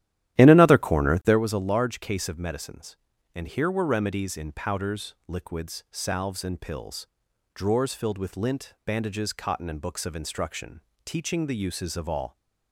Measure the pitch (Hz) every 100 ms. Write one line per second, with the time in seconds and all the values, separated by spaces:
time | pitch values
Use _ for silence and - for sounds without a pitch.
0 | _ _ _ - 131 165 165 139 - 78
1 | 71 90 - 110 113 104 95 107 123 -
2 | - 98 - 80 87 73 - - - -
3 | _ _ _ 85 80 - 165 190 170 110
4 | 101 98 95 82 78 - - 98 101 104
5 | - _ - 87 - 85 82 - _ -
6 | - 92 98 92 92 90 - 73 53 -
7 | - _ _ _ _ - 95 117 131 -
8 | 113 101 95 - 117 135 - _ - 110
9 | 110 101 104 - - 87 85 78 87 -
10 | 90 80 76 - 82 - 57 82 _ _
11 | - 165 - 170 151 120 95 - 87 87
12 | 80 76 64 _ _ _ _